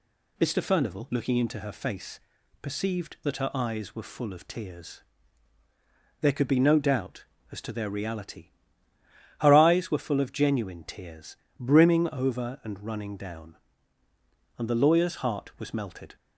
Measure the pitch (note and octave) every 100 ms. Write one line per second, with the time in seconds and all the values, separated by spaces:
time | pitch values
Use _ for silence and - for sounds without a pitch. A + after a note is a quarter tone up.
0 | _ _ _ _ D#3 - - F#3 A#2 F#2
1 | - B2 A#2+ B2 A#2 G#2 G#2 - C3 G2
2 | - - _ _ _ _ D3 - G3 F3+
3 | D#3 - D3 - C3+ C3+ A#2+ A2 G2+ A2+
4 | - - A2+ F2+ - - G2 E2+ E2 -
5 | _ _ _ _ _ _ _ _ _ _
6 | _ _ D3 C#3 C3 B2+ C3+ D3+ C#3+ B2+
7 | F2 - - _ _ - - A2 G#2 G#2
8 | G#2+ A2+ F#2+ - - _ _ _ _ _
9 | _ _ - _ D3 D3 D#3+ F3+ - C#3+
10 | - C#3 B2+ - C#3+ C3+ G2+ E2+ E2 -
11 | F2 D#2+ - - _ _ B2 D3 E3+ E3+
12 | E3+ B2+ C3 A#2+ A#2+ C3 A2 G2 G#2 A2
13 | G2+ G2 G2 E2 D#2+ - _ _ _ _
14 | _ _ _ _ _ - A2+ A#2 C#3+ E3
15 | F3 - B2 G2+ - - G#2+ A2+ G2 -
16 | F2+ - _